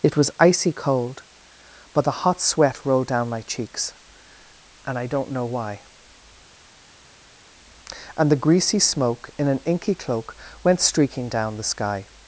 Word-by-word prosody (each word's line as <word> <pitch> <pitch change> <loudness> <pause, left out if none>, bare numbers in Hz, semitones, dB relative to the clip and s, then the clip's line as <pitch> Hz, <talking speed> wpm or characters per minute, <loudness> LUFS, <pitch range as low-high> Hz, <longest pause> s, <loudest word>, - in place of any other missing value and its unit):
It - - +3
was 145 -1 +4
icy 175 +1 +5
cold, 130 -2 -3 0.7
but - - +2
the - - -2
hot 180 0 +1
sweat 145 -4 +3
rolled 130 -1 +2
down 120 -2 -1
my 115 -1 -6
cheeks, - - -5 0.9
and 135 -2 -6
I 120 - -5
don't 135 +2 -4
know 125 -2 -4
why; 115 -4 -7 2.3
And 155 -2 +3
the 140 -4 +3
greasy 180 +6 +4
smoke 120 -9 +2
in 145 -1 0
an 135 -1 +1
inky 175 +5 -1
cloak 120 -9 -6 0.3
went 180 0 +4
streaking 135 -7 +2
down 110 -2 -3
the 110 -1 -3
sky. 100 -2 -4
135 Hz, 145 wpm, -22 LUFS, 120-155 Hz, 2.3 s, icy